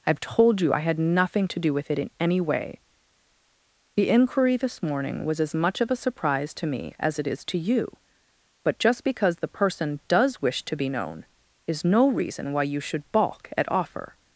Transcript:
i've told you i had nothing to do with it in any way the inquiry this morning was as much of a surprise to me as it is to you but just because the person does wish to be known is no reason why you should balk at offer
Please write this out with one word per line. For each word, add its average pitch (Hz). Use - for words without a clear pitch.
i've 156
told 226
you 147
i -
had 160
nothing 180
to -
do 160
with 143
it 147
in 143
any 175
way -
the 208
inquiry 254
this -
morning 139
was 156
as 156
much 165
of 233
a 262
surprise 147
to -
me 131
as 156
it 143
is 117
to -
you 185
but -
just 240
because 202
the -
person 156
does 240
wish 127
to -
be 143
known 85
is 160
no 220
reason 180
why 143
you 143
should -
balk -
at -
offer -